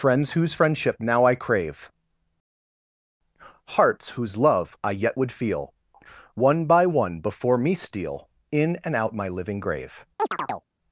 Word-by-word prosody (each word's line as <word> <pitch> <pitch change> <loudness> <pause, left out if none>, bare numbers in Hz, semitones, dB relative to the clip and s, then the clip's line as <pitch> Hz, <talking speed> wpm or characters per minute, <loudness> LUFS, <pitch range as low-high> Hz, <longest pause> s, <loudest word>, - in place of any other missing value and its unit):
Friends 135 +1 +3
whose 165 -2 +1
friendship 155 -4 +2
now 120 +2 +3
I 125 0 +6
crave, - - -3 1.8
Hearts - - +3
whose 110 -4 -6
love 150 +6 +3
I 105 - -2
yet 115 +6 -1
would 130 -2 -1
feel, 100 - -4 0.6
One 140 +8 +3
by 170 +2 +6
one 90 - 0
before 125 +5 0
me 160 +10 +1
steal, 90 - -6 0.2
In 155 +4 +1
and 160 -2 -3
out 110 0 0
my 100 -3 -5
living 95 +3 -6
grave. - - -7
125 Hz, 135 wpm, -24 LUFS, 105-155 Hz, 1.8 s, I